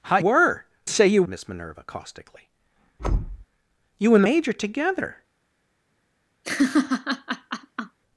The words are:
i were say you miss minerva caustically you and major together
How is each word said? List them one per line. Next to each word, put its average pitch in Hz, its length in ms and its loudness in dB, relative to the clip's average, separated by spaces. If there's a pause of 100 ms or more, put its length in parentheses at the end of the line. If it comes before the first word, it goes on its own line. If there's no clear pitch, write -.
i 185 140 2
were 240 480 2 (200)
say - 180 2
you 196 220 4
miss 92 180 -12
minerva 85 380 -14
caustically - 640 -18 (1500)
you 226 160 4
and 196 120 8
major 285 260 0
together 285 640 -6 (3000)